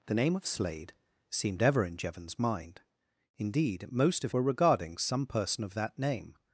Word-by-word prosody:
The 105 - 0
name 145 +10 +3
of 190 - -4
Slade 80 -6 -2 0.4
seemed 100 -3 -1
ever 130 -2 +5
in 85 -1 -9
Jevons' 85 -1 -7
mind. 95 -9 -3 0.6
Indeed, 105 - -2
most 140 +8 +3
of - - -3
were 125 0 +2
regarding 130 - +3
some 130 +7 +1
person 110 -2 -1
of 100 -3 -8
that 110 0 -4
name. 140 -4 -3
110 Hz, 175 wpm, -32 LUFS, 90-135 Hz, 0.6 s, ever